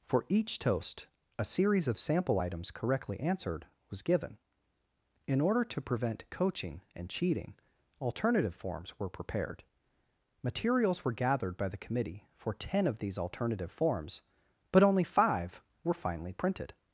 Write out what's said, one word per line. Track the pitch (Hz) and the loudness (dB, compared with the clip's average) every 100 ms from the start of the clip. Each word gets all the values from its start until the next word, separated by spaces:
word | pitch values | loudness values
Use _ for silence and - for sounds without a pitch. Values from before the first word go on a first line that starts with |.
For | - 127 - | 2 0 2
each | 208 220 - | 0 0 -2
toast | 127 90 - - - _ _ - | 0 0 -2 -12 -18 _ _ -4
a | |
series | 107 - 202 196 135 | -2 2 4 4 2
of | 107 | -2
sample | - 165 180 98 | 0 0 2 2
items | 90 85 - | 2 -4 -8
correctly | - 113 131 - 98 | -4 -2 -2 -2 -4
answered | 156 190 98 80 - _ _ | -2 -2 -2 -6 -8 _ _
was | 95 | -6
given. | - 170 - 104 _ _ _ _ _ _ _ _ - | 0 0 0 -12 _ _ _ _ _ _ _ _ 0
In | 135 | 2
order | 165 233 | 4 2
to | 233 - | 0 -4
prevent | - 120 117 110 - | -2 -2 -2 -4 -10
coaching | - 185 - 90 80 _ | -2 0 0 -8 -10 _
and | - 90 | -12 -8
cheating, | - 180 120 - - _ _ _ _ | -2 0 0 -4 -16 _ _ _ _
alternative | 127 - 226 233 110 | -4 0 2 2 0
forms | - 95 82 90 - | -2 -6 -6 -10 -6
were | 95 | -8
prepared. | - - 110 80 - - _ _ _ _ _ _ _ | -6 -4 -2 -4 -6 -16 _ _ _ _ _ _ _
Materials | 123 - 226 247 208 180 131 | -6 -2 0 2 2 2 -2
were | |
gathered | 113 123 135 95 90 | 0 0 2 0 -2
by | 98 | -4
the | 92 | -4
committee | - 117 107 101 _ _ | -4 -2 -2 -6 _ _
for | - | -6
ten | - - 202 180 | -6 -2 0 0
of | 113 | 0
these | 101 95 | -4 -2
alternative | 90 - 117 104 87 | -6 -2 -2 -2 -4
forms, | - 160 104 76 - _ _ _ _ _ | 0 0 0 -4 -10 _ _ _ _ _
but | 185 | 6
only | 202 190 | 8 6
five | 175 - 220 107 87 - _ _ | 4 4 4 2 -2 -10 _ _
were | 165 | -4
finally | 170 90 85 87 | -2 -2 -4 -6
printed. | - 185 185 - - _ | -2 -2 -2 -8 -12 _